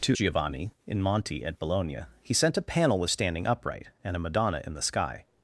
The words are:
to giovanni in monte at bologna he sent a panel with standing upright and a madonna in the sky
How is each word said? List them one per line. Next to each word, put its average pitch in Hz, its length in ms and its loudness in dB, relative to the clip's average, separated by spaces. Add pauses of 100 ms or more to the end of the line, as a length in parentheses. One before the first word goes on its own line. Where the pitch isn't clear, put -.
to 127 160 4
giovanni 78 580 0 (160)
in 101 160 -2
monte 95 420 0
at 82 140 -6
bologna 82 400 -2 (240)
he - 100 -4
sent 156 240 2
a 175 60 -2
panel 143 360 2
with 87 120 0
standing 87 360 0
upright 73 420 -2 (140)
and 92 140 -4
a - 20 -2
madonna 85 480 0
in 78 60 -8
the 73 100 -6
sky 69 420 -2 (200)